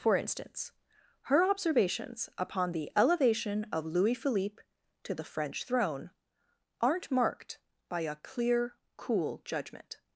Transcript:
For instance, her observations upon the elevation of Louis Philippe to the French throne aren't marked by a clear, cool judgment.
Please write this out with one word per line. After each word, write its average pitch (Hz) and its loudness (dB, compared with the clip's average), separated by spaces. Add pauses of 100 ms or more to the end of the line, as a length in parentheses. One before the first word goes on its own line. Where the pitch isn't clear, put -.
For 214 4
instance, - -6 (580)
her 339 6
observations 311 0
upon 180 -2
the 160 -4
elevation 220 2
of 160 -2
Louis 180 2
Philippe 208 -2 (400)
to - -6
the 165 -4
French 151 -4
throne 175 -2 (720)
aren't 320 0
marked - 0 (280)
by 175 -4
a 151 -4
clear, 240 -2 (200)
cool 165 0
judgment. - -8 (140)